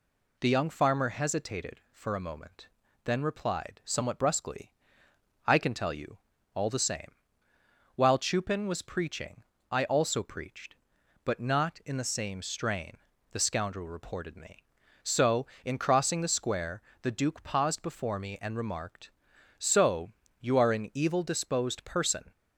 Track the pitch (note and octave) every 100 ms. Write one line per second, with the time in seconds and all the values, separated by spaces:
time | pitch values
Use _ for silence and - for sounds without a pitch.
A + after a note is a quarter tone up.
0 | _ _ _ _ B2 B2+ D#3 - C#3 C#3
1 | B2+ A#2 D3 D#3 - F#2 - - _ _
2 | A2 G2+ F2 D2+ - - - _ _ _
3 | - B2 D3 - A#2 F2+ - - - -
4 | B2 - C3+ - - - - _ _ _
5 | _ _ _ _ - D3+ C#3+ A2+ F#2 D2+
6 | D2 - _ _ _ F#2+ G#2+ B2+ - E2+
7 | - _ _ _ _ _ _ _ _ -
8 | C3 C3+ - F#3 F3+ G3+ G#3 E3+ - -
9 | E3 - - - _ _ _ B2+ C3+ C#3
10 | D#3 A#2 G2 - - - - - _ _
11 | _ _ - A#2+ B2 C#3 E3 - - C3+
12 | B2 - G#2 F#2+ - - A#2 G2 E2 -
13 | _ _ _ - - A#2 G2+ F#2+ E2 E2+
14 | - F#2 E2 D#2 E2 F2 _ _ _ _
15 | - - B2 A#2 C#3 - - B2+ - C3
16 | - E3+ E3 - B2 G2 E2+ F#2+ _ _
17 | B2+ A#2 C#3+ - - C#3 C#3+ - E3+ -
18 | B2 G2 G2 G2+ G#2+ A2 A2+ E2+ E2 -
19 | - _ _ _ - _ - G#3 D3+ E2+
20 | F2+ _ _ _ A#2 C3 A#2 A2 G#2+ C#3
21 | D#3 F3+ E3+ E3 - B2+ B2 - - F3
22 | - - - _ _